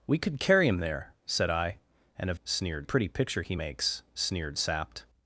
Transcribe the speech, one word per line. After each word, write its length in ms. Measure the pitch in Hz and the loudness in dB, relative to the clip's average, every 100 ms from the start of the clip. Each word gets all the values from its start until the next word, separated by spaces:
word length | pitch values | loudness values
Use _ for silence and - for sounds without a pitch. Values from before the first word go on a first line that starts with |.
| - | 2
"We 100 | 156 | 0
could 220 | - 143 | 0 -2
carry 280 | - 190 156 | 4 6 6
him 120 | 90 | 4
there," 340 | 82 71 - _ - | 0 -2 -8 _ -6
said 240 | - 87 | 0 2
I. 260 | 82 85 - _ _ _ - | 2 0 -4 _ _ _ -6
"And 140 | 92 | -4
a 40 | 87 | -4
sneered 420 | - - 92 76 | -4 -4 -2 -4
pretty 260 | 73 139 101 | 0 2 2
picture 360 | - 131 - | 0 -2 -2
he 120 | 82 | -2
makes," 480 | 90 78 67 - - _ | -4 -4 -4 -4 -4 _
sneered 420 | - - 92 76 71 | -8 -4 -2 -4 -4
Sapt. 480 | - 78 78 - - _ | -2 -2 -4 -10 -18 _